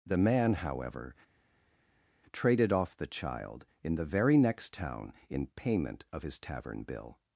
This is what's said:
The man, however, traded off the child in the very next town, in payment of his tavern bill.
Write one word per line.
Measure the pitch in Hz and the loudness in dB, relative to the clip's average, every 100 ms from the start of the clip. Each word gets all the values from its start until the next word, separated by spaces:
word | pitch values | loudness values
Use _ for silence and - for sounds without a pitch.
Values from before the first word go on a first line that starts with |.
The | - 90 | 0 4
man, | 101 127 117 | 4 4 4
however, | 98 85 64 62 60 64 - _ _ _ _ _ _ _ _ _ _ _ | 2 -2 -4 -6 -8 -12 -16 _ _ _ _ _ _ _ _ _ _ _
traded | - 123 120 110 | 0 2 4 4
off | 95 90 - | 4 0 -6
the | 73 | -10
child | - 71 60 50 58 - _ | -6 -6 -6 -10 -14 -20 _
in | 80 82 | -4 -2
the | |
very | 78 95 127 151 | 0 2 6 6
next | 120 - - | 6 2 -10
town, | - 80 57 53 - _ | -8 -8 -6 -12 -16 _
in | 67 69 | -4 -4
payment | - 117 107 65 50 - | -6 0 0 0 -6 -10
of | 78 | -8
his | 78 - | -8 -10
tavern | - 67 62 53 | -8 -8 -8 -10
bill. | 57 58 57 57 _ | -8 -10 -12 -20 _